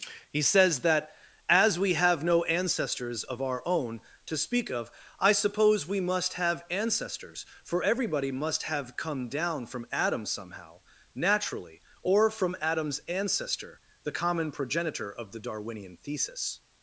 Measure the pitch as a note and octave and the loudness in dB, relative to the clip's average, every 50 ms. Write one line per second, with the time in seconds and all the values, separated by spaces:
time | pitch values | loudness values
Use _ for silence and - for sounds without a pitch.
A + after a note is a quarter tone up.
0 | - - - - - _ - D3+ C#3+ - - G3 F#3+ F#3 D#3 B2+ C#3+ E3+ D#3+ D3+ | -12 -12 -14 -18 -18 _ -2 0 0 4 6 6 6 6 4 2 4 4 4 4
1 | - - - - - - _ _ _ - E3+ F#3 G3+ A3 E3 E3+ G3 G3 F3+ D3 | 2 -2 -18 -20 -20 -20 _ _ _ 4 6 6 6 6 4 2 2 2 2 4
2 | F3+ F3+ F3 D3 D3 F3 E3+ E3+ E3+ - E3 F3 F#3+ F3+ - - C#3+ B2 - - | 4 4 4 4 4 4 4 4 4 2 0 0 0 0 0 -2 -2 -2 -2 -4
3 | B2+ A#2+ A#2+ G#2+ - - B2+ A#2 C3+ C3 B2+ B2 - E3+ F#3 E3 C3 A2+ A2+ A2 | -4 -4 -4 -6 -4 -6 -4 -2 -2 -2 -2 -2 0 0 0 0 0 -2 -6 -8
4 | - - - _ _ - D#3 D3 - - A#3+ A#3+ - - C3 A#2+ A2+ - - - | -12 -18 -20 _ _ -6 -4 -4 -2 0 0 0 0 0 -4 -4 -4 -6 -12 -20
5 | - - - - F3+ G3+ G#3 - - G3+ G3+ G#3 G#3+ G#3+ G#3+ G3 D3 D3+ G3+ G3 | -20 -20 -6 2 4 4 4 4 2 0 2 6 6 6 6 4 2 -2 -2 0
6 | F#3 F3 F3+ F#3 E3+ - - - F3+ E3+ E3+ D3 - - F3 F#3+ A3 A#3 - - | 0 0 0 0 -2 -4 -4 0 0 0 0 -2 -4 -6 -4 -2 0 0 -2 -2
7 | B2+ G2+ - - - E2+ D#2+ - - - - - - - - F3+ D#3 F#3+ A3+ A3+ | -2 -6 -8 -10 -10 -12 -14 -14 -14 -14 -20 -20 -6 -4 -2 0 2 2 2 2
8 | B3+ G3 D#3 C#3+ C3+ C3+ C3 C3+ D3 D#3 D3+ - - - D#3+ D3 C3+ A#2+ - - | 0 0 0 0 0 0 -2 -2 -2 -2 -2 -2 -2 -2 -2 -4 -4 -6 -8 -6
9 | - D#3+ D3 C3+ B2 A#2 C3 D3 E3+ F3 D#3+ C#3 A#2+ - - B2 A#2 - C3+ C#3+ | -4 -4 -2 -4 -4 -4 -2 -2 -2 -2 -2 -4 -6 -6 -8 -8 -6 -4 -2 0
10 | F3 G3 D#3+ A#2+ G#2+ - - G#2+ F#2+ F2+ F2+ F2 E2+ E2 E2+ F2+ _ _ - _ | 0 0 0 -2 -4 -6 -6 -8 -8 -12 -14 -16 -16 -18 -20 -20 _ _ -20 _
11 | _ _ _ B2 D#3 F#3+ G#3 G#3 - - C3+ G#2+ F2+ E2 D#2+ - _ - - _ | _ _ _ -2 0 2 2 0 -2 -4 -6 -6 -8 -10 -16 -20 _ -20 -20 _
12 | _ F3+ F#3+ G#3 A3 G#3+ - - G3 F3 F3+ - D#3 D#3+ E3 D#3+ D#3 D3+ C3+ - | _ 2 4 4 4 4 2 0 0 0 0 -2 -2 0 0 0 -2 -2 -4 -6
13 | - - F3 F#3+ G3+ G3 - - C3 G2 - - G#2 F2 D#2 - _ _ _ _ | -6 -4 -4 -2 -2 -2 -2 -2 -2 -4 -6 -8 -8 -14 -16 -20 _ _ _ _
14 | _ D3 C3+ - E3+ F3 F3 E3+ D#3+ D#3 - - C#3 A#2+ D3 E3 E3+ D#3+ - - | _ -6 -4 0 0 0 0 0 -2 -4 -2 -4 -4 -2 -2 -2 -2 -2 -4 -4
15 | A2 G#2 G2 - A2+ G2+ G#2 A2+ G#2 A#2+ G#2+ G#2+ G#2 A2+ A2+ G#2+ G2 F2+ F2+ - | -8 -6 -6 -8 -10 -10 -10 -8 -8 -6 -6 -6 -6 -6 -8 -8 -10 -12 -16 -14
16 | - C#3 D3 C#3 - - E2 - - - - - _ _ _ _ | -8 -8 -4 -4 -4 -6 -4 -8 -8 -8 -8 -10 _ _ _ _